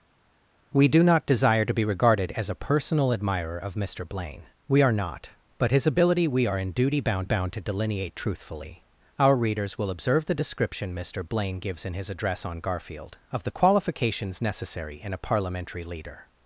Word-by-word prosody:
We 140 +1 +7
do 160 +5 +7
not 170 -2 +5
desire 110 -5 +4
to - - 0
be 110 - +1
regarded 100 -3 +3
as 110 -4 -3
a - - -3
personal 145 -2 +1
admirer 90 -6 -2
of 100 +3 -8
Mister 100 -3 -4
Blaine. 90 -5 -9 0.3
We 140 +1 +5
are 130 -4 +5
not, 100 -6 -4 0.3
but - - +2
his 135 -1 +4
ability 175 +1 +4
we 130 -4 +2
are 100 - -1
in 95 -1 -3
duty 135 - +1
bound 95 -8 -2
bound 95 -1 -2
to 110 - -7
delineate 100 -2 -3
truthfully. - - -8 0.4
Our 135 -1 +6
readers 105 -4 -2
will 100 -3 -2
observe 130 - +1
the 180 - 0
description 115 - -3
Mister 90 +2 -5
Blaine 95 +1 -3
gives 90 -4 -5
in 95 - -6
his 100 +3 -6
address 95 -1 -3
on 85 -1 -8
Garfield, - - -7
of - - -5
the - - -4
qualifications 145 - +1
necessary 85 -8 -3
in 100 - -9
a 95 - -5
parliamentary 90 -5 -3
leader. 85 -2 -12
105 Hz, 185 wpm, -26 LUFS, 95-130 Hz, 0.4 s, We